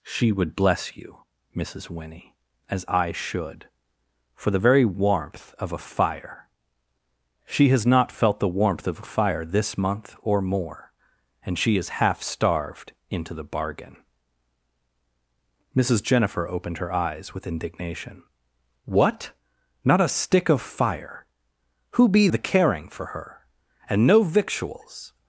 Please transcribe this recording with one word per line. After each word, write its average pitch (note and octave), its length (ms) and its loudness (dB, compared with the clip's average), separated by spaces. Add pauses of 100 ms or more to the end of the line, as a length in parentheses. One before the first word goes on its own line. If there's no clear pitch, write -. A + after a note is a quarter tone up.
"She - 280 0
would F#2+ 240 -2
bless F#2+ 400 0
you, - 240 -16 (340)
Missus F2+ 360 -8
Winnie, D#2+ 460 -14 (340)
as F#2+ 180 -6
I F2+ 240 0
should, E2 560 -8 (680)
for - 160 -2
the F#2+ 140 0
very C3 200 6
warmth F#2+ 760 -2
of F2 120 -6
a E2 60 -6
fire. - 720 -4 (960)
She - 240 4
has B2 160 2
not B2 260 4
felt - 280 0
the F2+ 160 0
warmth G2 320 0
of E2+ 120 -4
a - 60 -14
fire F2 400 -2
this G2 320 -2
month G2 440 -4
or G#2 200 0
more, F#2 520 -6 (520)
and F2+ 120 -4
she G#2+ 200 2
is - 220 -4
half G2+ 220 2
starved - 720 -4 (160)
into E2+ 240 -6
the D#2 100 -10
bargain." D#2 540 -8 (1800)
Missus B2 280 2
Jennifer G#2 460 0
opened F2 320 -6
her F2 120 -6
eyes E2 420 -4
with - 140 -10
indignation. - 760 -8 (640)
"What! B2 460 2 (540)
not E3+ 160 4
a E3 80 2
stick - 400 0
of C#3+ 120 4
fire! F2 640 -6 (680)
Who B3 180 4
be G3+ 220 6
the A2 60 0
caring C#3 520 0
for - 160 -10
her? - 420 -14 (400)
And G#2+ 180 4
no G#3+ 160 8
victuals!" - 920 -4 (140)